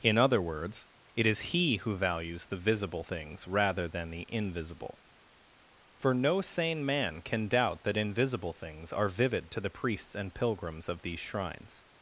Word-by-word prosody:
In 110 -1 +6
other 125 -3 +7
words, 85 +6 -5 0.3
it 115 -1 +5
is 110 -1 +2
he 170 -9 +5
who 110 -1 -2
values 85 -2 -1
the 100 - -5
visible 100 -3 0
things 80 -1 -8
rather 95 -2 +3
than 85 0 -5
the 85 +1 -8
invisible; 85 -7 -5 0.9
for 130 -1 +2
no 145 +9 +4
sane 165 -5 0
man 130 - +1
can 110 +4 -1
doubt 125 +2 +3
that 105 +1 +1
invisible 105 -3 +1
things 80 0 -11
are 105 +1 +3
vivid 120 +6 +1
to - - -3
the - - -2
priests - - -3
and 100 -3 -6
pilgrims 85 -8 -2
of 85 0 -4
these 85 -2 -5
shrines. - - -6
100 Hz, 170 wpm, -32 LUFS, 85-120 Hz, 0.9 s, other